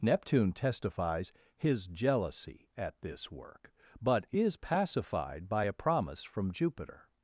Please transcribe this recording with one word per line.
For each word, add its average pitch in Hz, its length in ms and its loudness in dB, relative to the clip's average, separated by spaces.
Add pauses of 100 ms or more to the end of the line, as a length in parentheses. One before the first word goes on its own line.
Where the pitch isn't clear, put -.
Neptune 113 520 4
testifies 92 760 -2 (240)
his 127 300 0
jealousy 92 880 -2
at 92 260 -6
this - 300 -10
work, - 400 -16 (300)
but 117 300 4
is 202 260 2
pacified 92 880 -2
by 107 180 2
a 101 100 0
promise 135 500 0
from 95 280 -2
Jupiter. - 580 -4 (140)